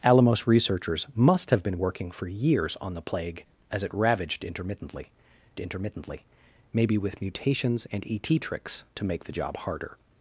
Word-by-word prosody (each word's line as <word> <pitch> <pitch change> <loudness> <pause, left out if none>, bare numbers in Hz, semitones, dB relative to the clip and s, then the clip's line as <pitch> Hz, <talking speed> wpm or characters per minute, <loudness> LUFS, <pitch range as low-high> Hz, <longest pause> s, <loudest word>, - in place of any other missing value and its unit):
Alamos 125 -1 +7
researchers 100 -8 +4
must 145 +7 +6
have 125 - +5
been 95 -4 -3
working 95 0 -3
for 90 +2 -9
years 130 - +1
on 95 -3 -7
the 85 - -10
plague 85 -1 -6 0.3
as - - -2
it - - -5
ravaged 105 -6 +1
intermittently 95 +2 -9 0.5
intermittently, 100 +3 -8 0.5
maybe 115 -1 +3
with 100 0 -3
mutations 120 +4 0
and 100 -1 -5
E 110 - -3
T 160 +10 +2
tricks - - -3
to - - -7
make 85 -4 -3
the - - -11
job - - -5
harder. - - -7
105 Hz, 165 wpm, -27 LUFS, 95-120 Hz, 0.5 s, Alamos